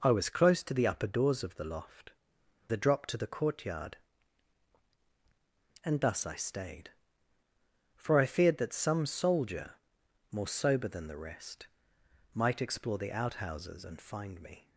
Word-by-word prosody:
I 135 - +7
was 100 -6 +3
close 175 0 +6
to - - -5
the 125 -2 +3
upper - - -1
doors 125 +6 +2
of 95 -1 -7
the - - -7
loft, 80 0 -11 0.6
a - - +2
drop 140 +6 +3
to - - -4
the - - -4
courtyard, 150 -1 -4 1.9
and 150 -3 0
thus 125 -8 +2
I - - -7
stayed, 95 -4 -6 1.1
for 155 -2 +4
I 135 - +7
feared 170 +4 +5
that - - -2
some 155 0 +2
soldier, 150 - 0 0.6
more 105 -2 -4
sober 135 -2 +2
than 85 -5 -10
the 75 -1 -11
rest, 80 +2 -12 0.7
might 120 +3 +1
explore 120 -4 -2
the 100 0 -6
outhouses 115 -5 -6
and 85 -5 -13
find 100 -5 -10
me. 80 - -19
120 Hz, 150 wpm, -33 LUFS, 95-140 Hz, 1.9 s, I